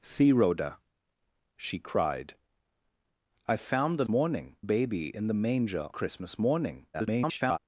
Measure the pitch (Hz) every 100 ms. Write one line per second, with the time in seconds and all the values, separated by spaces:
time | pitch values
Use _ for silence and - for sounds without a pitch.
0 | - - 143 127 95 82 73 - _ _
1 | _ _ _ _ _ _ - 90 - -
2 | 78 67 69 - _ _ _ _ _ _
3 | _ _ _ _ - 110 - 131 151 165
4 | 117 113 160 120 65 - 101 107 127 92
5 | 76 - 107 107 110 127 113 90 76 -
6 | 90 - 90 - 113 160 123 65 - 78
7 | 107 113 151 - 131 -